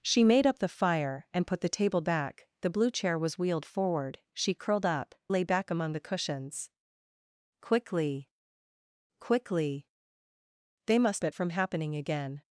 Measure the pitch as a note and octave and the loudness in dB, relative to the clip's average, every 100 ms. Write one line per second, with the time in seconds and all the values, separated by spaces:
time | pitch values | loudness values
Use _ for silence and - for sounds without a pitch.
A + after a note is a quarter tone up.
0 | - A#3+ A3+ B3 C#4 C4 F#3 - F#3 E3 | 2 6 8 8 6 2 -4 0 0 2
1 | C#3+ C3+ - F3+ F3 F3+ F3+ - G3+ F3+ | -2 -6 -4 -4 -2 -2 -2 0 0 0
2 | D#3+ E3 C#3 - _ _ F#3 G3 A#3+ - | 0 -2 -2 -8 _ _ -4 0 0 0
3 | F#3 E3 D#3+ E3+ F3+ E3 - - F#3+ D#3+ | -2 0 -2 -2 -2 -2 -4 -2 0 -2
4 | C3+ - _ - - F3 - G#3 F#3+ D3+ | -4 -10 _ -4 -4 -2 -2 0 0 -2
5 | - - - F#3+ F3 F#3 G3 E3 D#3+ D#3 | -4 -14 -2 0 2 0 0 -2 -2 -6
6 | - F#3 - C#3 C3+ - - _ _ _ | -6 -6 -4 -6 -8 -12 -14 _ _ _
7 | _ _ _ _ _ _ - A#3 - F3 | _ _ _ _ _ _ 0 0 0 -2
8 | D3+ C#3 - _ _ _ _ _ _ _ | -2 -4 -10 _ _ _ _ _ _ _
9 | _ _ - A#3+ - F3 D3 C#3 - _ | _ _ -2 -2 0 -2 -2 -4 -12 _
10 | _ _ _ _ _ _ _ _ - A#3 | _ _ _ _ _ _ _ _ 2 4
11 | A#3+ G3 D#3+ - F3 E3+ F#3 E3 D#3 D3+ | 4 2 -4 -2 -2 0 -2 -2 -2 -4
12 | C#3+ D3+ C#3 C#3+ _ | -2 -4 -4 -10 _